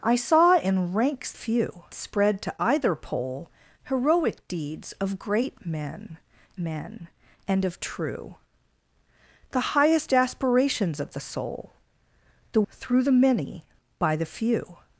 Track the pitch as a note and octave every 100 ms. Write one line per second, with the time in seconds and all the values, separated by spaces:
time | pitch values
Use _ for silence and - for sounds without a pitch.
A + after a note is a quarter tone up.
0 | A3 A#3+ - D#4+ F4 F4+ F#3+ F#3+ F3 F#3+
1 | C4 C#4 - - - A#3+ F3 F3+ - -
2 | - G3+ G3+ G3 - - F#3 D4 G#3+ D3+
3 | - B2+ C3 C3 E3 _ _ _ - C4
4 | C4+ E4+ B3 - _ F3 D3 D#3 - -
5 | G3 F#3+ G#3+ G#3+ C4+ _ F3 D#3 D3 C3
6 | - D#3+ _ _ _ - E3 D#3 - -
7 | E3 _ _ _ - F#3+ F#3 - - -
8 | D#3 - - F3+ _ _ _ _ _ _
9 | _ _ _ _ _ B3 A#3 D4 D4+ D#4+
10 | - B3+ B3+ - C4 B3 C#4 - F3+ D3+
11 | C#3+ - - - A#2+ - - _ _ _
12 | _ _ _ _ _ A3+ G#3 - - B3
13 | C4 B3+ C4 A#3 C#3 - _ _ _ _
14 | D#3+ D#3 D#3+ - A3 A3+ - F3 _